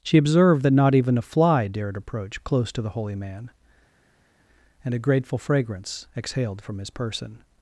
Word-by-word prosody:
She 165 - +5
observed 160 0 +6
that 140 -2 +4
not 135 0 +6
even 130 -1 +4
a 120 - -2
fly 160 -8 +3
dared 100 0 -7
approach 100 0 -10
close 125 -7 -1
to - - -6
the 110 +1 -8
holy 105 -2 -5
man, 100 +4 -11 1.3
and 125 -1 -4
a - - -2
grateful 130 +1 0
fragrance 115 -6 -3
exhaled 115 -4 -5
from 105 -2 -11
his 100 - -10
person. 110 -2 -8
120 Hz, 175 wpm, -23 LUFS, 105-135 Hz, 1.3 s, observed